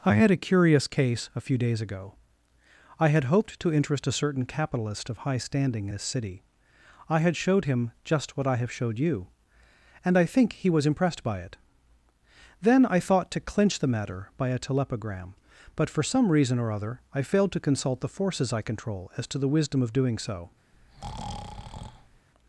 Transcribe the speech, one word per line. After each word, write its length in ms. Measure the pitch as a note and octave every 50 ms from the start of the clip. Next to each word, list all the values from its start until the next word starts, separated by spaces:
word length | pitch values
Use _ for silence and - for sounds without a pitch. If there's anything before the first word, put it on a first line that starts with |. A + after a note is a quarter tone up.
| -
I 120 | F#3+ G#3
had 160 | G#3+ A3+ G#3+
a 60 | F#3
curious 500 | C#3+ - - F#3+ F#3 F3 E3 D3+ C#3 -
case 420 | - - - C3+ B2 A#2+ - - - _
a 60 | A#2
few 180 | - - C3+ A#2+
days 200 | B2 A#2+ A#2 A2
ago. 360 | A2+ G2+ G2+ F#2+ F#2+ G2 - _ _ _ _ _ _ _ _ _ _ _ _ _ _ _ - -
I 100 | D#3+ D3+
had 160 | D3 D#3 C3+
hoped 340 | B2 D#3+ G#3 A3 - - _
to 140 | - F3 D3+
interest 340 | D3+ C#3 - D3 C3+ -
a 100 | - A#2
certain 280 | - D3 D3 C#3+ C3 B2+
capitalist 680 | - - - D#3 - - B2 A2 G#2+ G#2 - - -
of 80 | A2+ -
high 180 | - C#3+ C3
standing 520 | A#2+ - - - C#3 C#3 C3 A2+ A2 G2 G2+
this 140 | G#2 G2+ -
city. 400 | - - C3 A2 G2 F2+ F#2+ _ _ _ _ _ _ _ _ _ - - - - -
I 100 | D#3 D#3+
had 180 | D#3+ F3 D#3
showed 280 | - - F#3 F#3+ G3 -
him 260 | C#3+ C3 B2 A#2+ A#2 _ _ _
just 340 | - D#3+ C#3+ - - - -
what 80 | C3+
I 80 | C3+ B2+
have 160 | A#2 B2 A#2
showed 300 | - - B2+ A#2 G#2+ A2
you, 260 | D3 E3+ C#3+ G2 F2+ - _ _ _ _ _ _ _ _ _ _ _ _ _ - _
and 120 | F3+ F3+
I 100 | F#3 E3+
think 260 | E3 - C4 B3 A3
he 180 | - - - F#3
was 160 | E3 D#3 C3+
impressed 380 | D3+ D3 - F#3 F3 - - _
by 160 | A#2+ G#2 F#2
it. 160 | F2 - - _ _ _ _ _ _ _ _ _ _ _ _ _ _ _ _ - - - _ _
Then 240 | F3 A3 B3+ C4+ B3+
I 140 | - F3+ F3+
thought 320 | - - F#3+ F#3 E3+ _
to 80 | - D#3+
clinch 400 | - - - G#3 G#3 G3 - -
the 80 | - C3+
matter 420 | A#2 G#2+ G2+ - F2+ F#2 G2 - _ -
by 120 | C3 B2+
a 100 | B2+ B2
telepagram, 760 | - - C3 C#3 C3+ - C3 A2 A2 G#2+ G2 F#2 F2+ F2+ G2 _ _ _ _ - - - _
but 160 | - D#3 -
for 140 | - D#3 C#3
some 260 | - - C4 B3 F#3+
reason 300 | D#3 D3+ C#3+ A#2 B2+ B2
or 100 | A#2 A2+
other 300 | G#2+ G#2 G#2 G#2+ B2+ - _ _
I 100 | - C#3
failed 280 | C3+ - - G3 G3+ F#3
to 80 | - D#3+
consult 400 | - D3 C#3 - - C3+ B2+ -
the 80 | D3 C3
forces 440 | - - G3 F#3+ - - C#3 A2
I 100 | B2 A2
control 480 | - - A2+ G2+ - A#2 G#2 F#2+ F#2 - - -
as 80 | -
to 140 | - - C#3
the 80 | C#3 C3+
wisdom 340 | C#3+ D#3+ D3+ - - C3+
of 100 | B2 A2+
doing 280 | A2 C3+ C3 B2 A2+ G#2
so. 300 | - - G2+ F2 E2+ - _ _ _ _ _ _ _ _ _ - - - - - - - - - - - - - - - - - - - - - - _ _ _ _ _ _ _ _